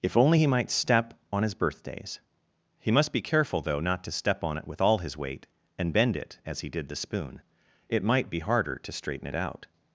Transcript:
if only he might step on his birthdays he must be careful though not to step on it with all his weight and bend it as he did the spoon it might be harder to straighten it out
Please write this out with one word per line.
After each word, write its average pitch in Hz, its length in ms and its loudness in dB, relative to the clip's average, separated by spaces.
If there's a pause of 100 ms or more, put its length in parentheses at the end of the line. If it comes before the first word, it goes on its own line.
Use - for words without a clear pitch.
if - 160 2
only 151 220 8
he 156 100 4
might 123 240 0
step 117 420 2 (180)
on 101 120 0
his 104 100 -2
birthdays - 640 -4 (600)
he 113 120 0
must 143 200 4
be 110 100 0
careful 143 400 0
though 73 180 0
not 90 260 -2
to 82 60 -8
step - 320 -2
on 76 140 -2
it - 100 -8
with 80 120 -10
all 101 200 4
his 76 180 -6
weight 67 280 -6 (320)
and 85 160 0
bend 110 240 4
it - 300 -8
as 78 140 -8
he 76 100 -8
did 76 180 -6
the 73 80 -8
spoon 76 460 -6 (480)
it 113 140 0
might 123 260 2
be 82 100 -2
harder 85 420 -2
to - 100 -10
straighten 71 360 -6
it 71 80 -6
out 85 320 -4 (260)